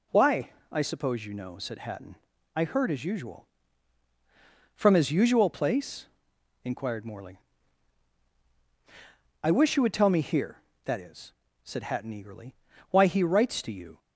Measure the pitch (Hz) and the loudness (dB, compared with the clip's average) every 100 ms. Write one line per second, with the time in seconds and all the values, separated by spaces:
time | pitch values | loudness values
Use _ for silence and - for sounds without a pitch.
0 | _ 190 277 180 - _ _ 147 147 147 | _ 4 4 2 -4 _ _ -4 -2 -2
1 | 139 120 104 104 92 90 - 113 113 98 | -2 -2 -6 -10 -10 -12 -12 -10 -10 -10
2 | - 92 _ _ _ 156 165 269 247 135 | -12 -20 _ _ _ -4 0 0 0 -2
3 | 147 208 120 82 _ _ _ _ _ _ | -4 -6 -8 -14 _ _ _ _ _ _
4 | _ _ _ _ - _ _ _ 214 185 | _ _ _ _ -20 _ _ _ 6 6
5 | 135 160 233 247 190 - 151 247 - - | 4 2 4 4 2 0 -2 -2 -4 -14
6 | - _ _ _ _ _ 127 123 131 113 | -18 _ _ _ _ _ -8 -6 -6 -6
7 | 113 101 95 98 _ _ _ _ _ _ | -8 -12 -14 -18 _ _ _ _ _ _
8 | _ _ _ _ _ _ _ _ _ - | _ _ _ _ _ _ _ _ _ -20
9 | - _ _ _ 156 196 302 - 233 - | -20 _ _ _ 0 4 4 4 0 4
10 | 202 175 - 156 95 - _ _ - 113 | 4 4 0 -2 -2 -12 _ _ -6 -6
11 | 82 - - _ _ _ - 135 - 123 | -6 -18 -20 _ _ _ -10 -10 -6 -6
12 | 110 107 101 92 120 _ _ - - 190 | -6 -10 -12 -16 -18 _ _ -20 2 6
13 | 190 190 170 190 247 - - 95 85 82 | 6 4 2 2 2 -2 -8 -10 -12 -18
14 | _ | _